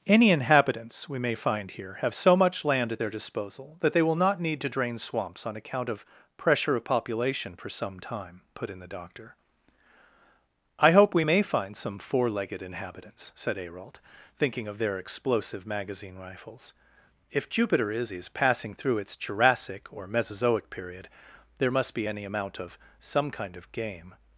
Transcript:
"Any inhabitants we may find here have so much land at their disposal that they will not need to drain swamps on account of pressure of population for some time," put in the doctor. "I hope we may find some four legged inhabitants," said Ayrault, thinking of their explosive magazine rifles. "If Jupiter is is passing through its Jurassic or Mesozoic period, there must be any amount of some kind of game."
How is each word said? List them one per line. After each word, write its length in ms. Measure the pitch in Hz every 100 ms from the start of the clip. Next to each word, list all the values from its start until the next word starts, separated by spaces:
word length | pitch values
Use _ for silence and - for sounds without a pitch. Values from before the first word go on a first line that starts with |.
| -
"Any 240 | 220 226
inhabitants 760 | 160 120 151 139 117 117 - -
we 120 | 135
may 160 | 123
find 360 | 113 127 107 95
here 240 | - 95
have 200 | 101 127
so 200 | - 190
much 300 | 180 180 -
land 260 | 151 131 117
at 100 | 113
their 120 | 113
disposal 680 | 104 - - 101 - 139 160
that 120 | 156
they 100 | 170
will 120 | 160
not 260 | 160 185 185
need 200 | 165 147
to 80 | 139
drain 280 | 131 123 117
swamps 460 | - 117 92 87
on 120 | 117 107
account 320 | - 131 123
of 160 | 104 - - _ -
pressure 400 | - 143 - 123
of 80 |
population 720 | - 123 - 113 127 135 98 87
for 120 | 101
some 300 | - 104 95
time," 440 | - 113 90 90 _
put 160 | - 107
in 80 | 92
the 80 | 90
doctor. 480 | 92 87 - - - _ _ _ _ _ _ _ _ _ _ _ _ _ -
"I 140 | 156
hope 220 | 180 202
we 100 | 170
may 200 | 151 180
find 320 | 202 123 98
some 240 | 107 117 98
four 300 | - 131 120
legged 340 | 104 98 95
inhabitants," 680 | 92 87 92 87 101 - - -
said 200 | - 98
Ayrault, 440 | 87 87 104 - - - - _
thinking 320 | 143 123 104
of 100 | 104
their 200 | 110 95
explosive 680 | 92 - 135 117 - 104 98
magazine 500 | 104 98 95 95 92
rifles. 580 | 92 95 - 113 - _ _ _ _ _ _
"If 180 | 143 -
Jupiter 420 | - 233 151 107
is 220 | 110 117
is 160 | 90 -
passing 460 | - 135 123 110
through 240 | 98 139 110
its 180 | 98 -
Jurassic 720 | - 101 127 123 - 98 -
or 160 | - 95
Mesozoic 640 | 117 113 98 120 110 -
period, 400 | - 90 90 - - - - _ -
there 160 | 131
must 220 | 131 127
be 120 | -
any 200 | 107 104
amount 340 | 101 104 98 -
of 220 | 87 - - _
some 320 | - 143 143
kind 260 | - 98 90
of 140 | -
game." 460 | - 110 90 87 - _